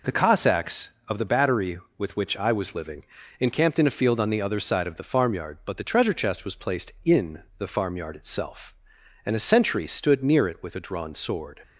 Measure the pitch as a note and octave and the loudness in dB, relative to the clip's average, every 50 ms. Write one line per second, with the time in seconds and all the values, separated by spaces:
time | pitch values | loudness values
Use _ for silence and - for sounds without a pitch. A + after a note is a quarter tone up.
0 | - - - - F3+ G#3+ A3 - - B2 F#2+ E2+ E2+ - - - - - _ _ | -4 -4 0 2 4 4 4 6 6 4 4 2 0 -4 -4 -4 -4 -6 _ _
1 | _ - G#2+ G2+ A2+ - B2 C3 C#3+ C3+ B2+ A2 F#2+ F2+ F2 F2 - _ _ - | _ -6 -4 -4 0 0 2 4 4 4 4 2 0 -2 -4 -8 -12 _ _ -6
2 | G2+ F#2+ - G#2 G2 - - - G2 A2+ A#2 G#2 F#2+ - - F2 D#2 D#2 D2+ D2 | -6 -4 -2 -4 -2 -2 -4 -2 0 0 2 0 -2 -4 -6 -8 -8 -8 -10 -12
3 | - _ - - - - - _ B2+ - - - D#3+ E3 - - D#3 C#3 - - | -14 _ -20 -20 -20 -20 -4 _ -2 0 2 2 2 2 4 4 2 2 2 2
4 | C3 B2 A#2 A2+ G#2+ G#2+ A2 G#2+ G2+ G2+ G#2+ G#2 - - A2 F#2 F2 F2 E2 - | 2 2 4 2 0 0 0 0 0 -2 -2 -2 0 0 0 0 0 -4 -6 -10
5 | D#2+ - - B2+ B2+ A#2+ G#2 F2 D#2 D#2 D#2 - - - F#2+ - G2+ - - A#3 | -10 -2 2 2 2 2 0 -2 -6 -8 -12 -10 -10 -10 -8 -8 -6 0 2 2
6 | B3 A3+ - - - G#2 F2+ - - G2+ - - - A2 F#2 E2+ - - - - | 2 2 0 0 -2 -2 -2 -2 -6 -10 -10 -6 -4 -4 -4 -4 -4 -8 -10 -4
7 | - E3 F3 C3+ F#2 D#2+ D#2 D#2+ - _ _ _ G2+ - - A2 F#2+ F2+ F2+ F2+ | 2 4 4 4 2 -2 -10 -14 -18 _ _ _ -10 -4 -2 -2 -2 -2 -4 -6
8 | E2 D#2 D#2 D2+ - - - - E2+ D2 - - - - _ _ _ _ _ _ | -8 -10 -12 -6 -4 -4 -2 -2 -6 -6 -10 -16 -18 -20 _ _ _ _ _ _
9 | _ - _ _ _ - A2 A2 - - G#3+ B3 A3 - - G#2 D#2+ D2+ - - | _ -20 _ _ _ -4 -2 2 4 6 6 6 4 2 -2 -4 -2 -2 -4 0
10 | - D3+ C#3+ C3 C3 C3+ D#3 D3+ G#2+ F2+ E2 - - F2 - F#2+ - - F#2+ E2+ | 2 2 2 2 2 2 2 2 2 0 -4 -8 -12 -10 -10 -10 -8 -6 -6 -6
11 | D#2+ D#2 D2+ - - - G#2 E2 D2+ C#2+ C#2+ - - _ _ | -6 -6 -4 -4 -4 -2 -4 -6 -6 -10 -16 -20 -20 _ _